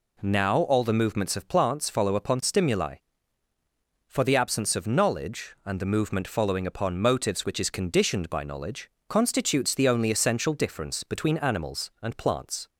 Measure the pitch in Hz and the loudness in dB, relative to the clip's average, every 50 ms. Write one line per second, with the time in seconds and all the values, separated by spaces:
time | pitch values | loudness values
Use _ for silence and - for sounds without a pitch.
0 | _ _ _ _ - 98 101 101 98 98 110 143 - - 139 123 123 113 110 113 | _ _ _ _ 0 0 2 2 4 4 2 2 2 2 2 2 4 2 2 2
1 | 113 107 - 104 98 - - 98 - _ - 185 151 117 131 147 - - - 117 | 2 2 0 -2 -2 -2 -4 -6 -6 _ 2 2 2 2 0 -2 -6 -4 0 0
2 | 104 98 98 104 _ - 127 127 - - - 202 180 147 113 95 82 71 67 - | 2 2 2 0 _ 0 -2 0 0 0 2 2 2 2 2 0 -2 -4 -6 -12
3 | _ _ _ _ _ _ _ _ _ _ _ _ _ _ _ _ _ _ _ _ | _ _ _ _ _ _ _ _ _ _ _ _ _ _ _ _ _ _ _ _
4 | _ _ - - 127 127 135 131 123 - - - 107 - - 101 87 107 117 165 | _ _ -2 0 2 4 4 2 2 0 -2 -2 -2 0 -2 -2 -2 0 2 4
5 | 202 190 110 76 69 85 - - - - - _ _ 98 98 90 92 95 104 107 | 4 2 2 -2 -6 -8 -8 -10 -14 -14 -18 _ _ -6 -4 -2 0 2 2 2
6 | 107 - - 95 92 - - 113 107 98 92 95 92 90 - - 101 92 87 90 | 0 0 -2 -4 -4 -2 0 0 2 2 0 0 -2 -4 -4 -2 -2 -2 0 2
7 | 104 120 131 127 - 110 90 - - 98 - - 95 - - - 95 87 - 190 | 2 2 2 2 0 -2 -2 -2 -4 -4 -4 -2 -4 -4 -2 -4 -4 0 2 2
8 | 208 - - 101 82 80 - 76 73 71 71 69 71 92 139 - - _ _ _ | 2 2 0 -2 -4 -4 -4 -6 -4 -6 -8 -6 -6 -8 -8 -10 -14 _ _ _
9 | _ _ - 208 240 - - 277 - - - 139 117 - - - 135 127 120 117 | _ _ 0 2 2 2 0 0 0 0 0 0 0 0 0 4 4 4 4 4
10 | 113 110 107 - - 127 113 117 - 156 156 - - - - - 80 71 - - | 2 2 2 2 2 2 2 2 0 -2 0 0 -2 -2 -2 -8 -8 -6 -6 -8
11 | - _ - - - 160 156 - 143 135 113 90 78 69 69 - - - _ _ | -6 _ -6 -2 0 0 0 2 0 0 0 -2 -4 -4 -6 -8 -8 -10 _ _
12 | - 113 117 - - 139 90 69 64 - - - - _ _ | -8 -8 -8 -2 -2 0 0 0 -6 -8 -10 -10 -10 _ _